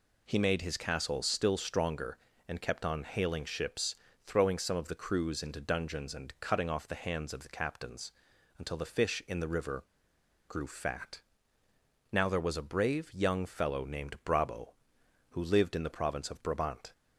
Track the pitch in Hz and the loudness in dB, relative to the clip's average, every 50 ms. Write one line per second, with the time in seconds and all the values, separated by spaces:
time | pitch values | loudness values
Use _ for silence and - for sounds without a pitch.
0 | _ _ _ _ _ - - 104 101 98 95 87 87 87 80 - - - 82 82 | _ _ _ _ _ 0 2 4 4 4 4 2 0 -4 -6 -4 -2 -2 0 0
1 | - - 73 67 - - - - - 104 98 92 - - - 95 82 82 78 69 | 0 -2 -2 -2 0 -2 0 4 4 4 4 2 -2 0 2 2 2 2 0 -2
2 | 65 62 - _ _ _ _ _ _ - 85 87 - - 90 - - 82 80 76 | -6 -8 -8 _ _ _ _ _ _ -8 -8 -4 -2 -2 -2 0 0 -2 -2 -2
3 | 71 - - 107 92 85 82 80 71 - - - 76 69 - - - - - - | -4 -4 0 0 2 2 0 -2 -4 -6 -4 -2 -2 -2 -2 -4 -4 -4 -4 -8
4 | _ - _ _ _ - - 104 98 95 92 82 - - 92 87 80 - 85 - | _ -20 _ _ _ 2 4 6 6 6 4 0 0 0 -2 -2 -2 -4 -8 -8
5 | - - 101 90 82 82 78 73 78 76 76 76 71 - 85 85 82 80 - 76 | -2 0 2 2 2 2 -2 -4 -6 -6 -8 -8 -2 0 0 0 0 -4 -4 -6
6 | 71 69 73 71 67 67 - _ - - 110 92 87 82 78 80 - - 85 - | -6 -6 -8 -10 -10 -12 -12 _ 0 0 2 2 2 0 -2 -4 -4 -6 -10 -6
7 | - 90 85 80 78 73 - 73 - - - - 82 73 - - - 62 60 - | -4 -4 -4 -4 -4 -6 -8 -12 -12 -14 -6 -4 -4 -4 -4 -6 -12 -10 -10 -12
8 | - - _ _ _ _ _ _ _ _ _ - 87 - 87 78 82 - - - | -14 -14 _ _ _ _ _ _ _ _ _ -12 -6 -6 -4 -4 -4 -2 2 2
9 | 117 - - - - - 95 87 82 78 82 82 78 71 67 65 - _ _ _ | 2 4 2 -6 -4 -4 -2 -2 0 0 0 0 0 -2 -6 -6 -8 _ _ _
10 | _ _ _ _ _ _ _ _ _ _ - 80 71 67 - - - 76 62 69 | _ _ _ _ _ _ _ _ _ _ -6 -4 -4 -4 -8 -6 -4 -4 -4 -4
11 | - _ - - _ _ _ _ _ _ _ _ _ _ _ _ _ _ _ _ | -10 _ -14 -18 _ _ _ _ _ _ _ _ _ _ _ _ _ _ _ _
12 | _ _ - 98 95 95 95 90 82 85 78 78 73 73 85 92 104 127 139 156 | _ _ 4 4 4 6 4 2 2 2 0 0 -6 -2 2 2 4 4 2 0
13 | 160 - - 92 98 92 92 92 92 87 - - 82 73 69 67 65 67 73 71 | -4 -8 0 2 4 4 4 2 -2 -4 -2 0 0 0 2 -2 -2 -4 -4 -4
14 | 69 69 - - _ - 82 78 76 71 58 58 58 - _ _ _ _ _ _ | -4 -6 -10 -8 _ 2 4 4 4 2 -2 -10 -12 -14 _ _ _ _ _ _
15 | _ _ _ _ _ _ - 87 85 82 98 101 98 87 - 85 82 76 - - | _ _ _ _ _ _ -4 -4 2 6 6 6 6 6 2 -2 -2 -2 -2 0
16 | 80 76 73 73 73 - 80 - - 85 76 73 78 76 64 - - - - _ | 0 0 0 -2 -6 -8 -10 -6 -2 -2 0 0 0 -2 -2 -6 -14 -20 -20 _
17 | _ _ _ | _ _ _